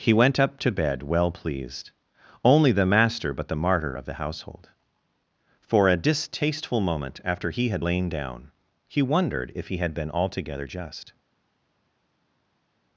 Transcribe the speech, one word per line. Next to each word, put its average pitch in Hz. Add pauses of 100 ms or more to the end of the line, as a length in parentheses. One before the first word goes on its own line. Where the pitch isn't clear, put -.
He 113
went 123
up 139
to 123
bed 71
well 85
pleased, 67 (520)
only 143
the 92
master 104
but 76
the 80
martyr 78
of 67
the 76
household. - (920)
For 101
a 90
distasteful 147
moment 78
after 87
he 120
had 85
lain 87
down 67 (380)
he 147
wondered 131
if 85
he 92
had 82
been 76
altogether 76
just. 85 (1800)